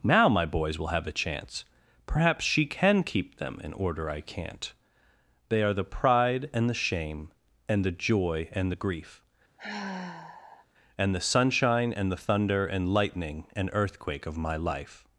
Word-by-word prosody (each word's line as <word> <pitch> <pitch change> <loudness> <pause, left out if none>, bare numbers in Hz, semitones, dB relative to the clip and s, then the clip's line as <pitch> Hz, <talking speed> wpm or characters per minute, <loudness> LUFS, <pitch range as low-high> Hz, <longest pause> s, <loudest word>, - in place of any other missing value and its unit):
Now - - +8
my 85 - +4
boys 80 0 -2
will 80 - -4
have 85 -1 -1
a - - -5
chance! - - -4 0.4
Perhaps 165 +1 +3
she 155 - +4
can 190 +6 +4
keep 100 - -3
them - - -8
in - - -9
order 80 -5 -3
I 75 0 -6
can't! 80 - -9 0.8
They 110 -1 +3
are 105 -1 +2
the 100 - -1
pride 125 +7 +3
and 115 0 +2
the 120 -1 -1
shame, 75 -3 -3 0.4
and 100 -3 +2
the 95 - +1
joy 85 -4 0
and 95 -2 -1
the 90 - -4
grief, 95 -7 -6 1.7
and 95 0 +2
the 90 - -3
sunshine 125 -2 +4
and 100 -3 -2
the 90 -1 -5
thunder 100 -2 +2
and 95 0 -1
lightning 90 -7 -1
and 95 -2 -2
earthquake 105 -5 -3
of 80 0 -7
my 80 -1 -3
life. 80 -4 -6
95 Hz, 165 wpm, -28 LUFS, 80-115 Hz, 1.7 s, Now